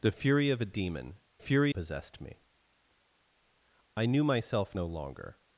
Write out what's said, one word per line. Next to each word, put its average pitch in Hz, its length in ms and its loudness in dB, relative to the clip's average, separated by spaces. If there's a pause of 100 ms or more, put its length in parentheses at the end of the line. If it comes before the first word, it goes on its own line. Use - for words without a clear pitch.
The 110 100 4
fury 143 380 2
of 127 120 0
a 117 40 0
demon 90 520 -4 (200)
fury 143 380 2
possessed 80 520 -6
me. - 200 -14 (1600)
I 110 100 0
knew 135 160 4
myself 117 540 0
no 90 120 -2
longer. 71 520 -8 (200)